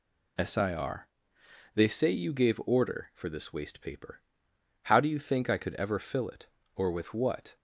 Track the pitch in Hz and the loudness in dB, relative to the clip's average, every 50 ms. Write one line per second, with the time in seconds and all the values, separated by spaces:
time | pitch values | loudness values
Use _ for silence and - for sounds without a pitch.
0 | _ _ _ _ _ _ _ - 90 - - 113 101 92 87 80 71 - - - | _ _ _ _ _ _ _ -4 -2 0 2 2 2 0 0 -2 -2 -4 -4 -6
1 | - _ _ _ _ _ _ _ - - - - - - _ 104 110 110 - - | -10 _ _ _ _ _ _ _ -20 -20 -20 -20 -20 -4 _ 4 4 4 4 2
2 | 156 165 185 180 175 165 147 127 127 117 110 - - - 123 127 120 - - - | 2 2 2 0 -2 -4 2 4 4 4 4 0 0 2 4 4 2 2 -2 -8
3 | - - _ - - 87 78 76 - - - 76 73 - - - - - 69 - | -10 -12 _ -8 -8 -6 -4 -6 -6 -6 -6 -6 -6 -6 -10 -10 -10 -10 -10 -10
4 | - - - - _ _ _ _ _ _ _ _ _ _ _ _ _ - - 120 | -14 -18 -18 -20 _ _ _ _ _ _ _ _ _ _ _ _ _ 6 6 6
5 | 143 156 156 143 - - 139 127 127 - 104 87 - 90 - - 95 101 107 98 | 6 4 -2 -4 -2 0 0 0 2 0 -2 0 -2 -6 -4 -4 -4 -2 -2 -4
6 | - - - 135 117 - - - - _ _ _ _ _ _ - 95 90 85 87 | -4 -4 -4 -4 -4 -4 -8 -14 -20 _ _ _ _ _ _ -2 -2 0 0 -2
7 | 82 - - 110 127 120 - - _ - - _ | -4 -4 -4 -2 0 0 -2 -4 _ -20 -20 _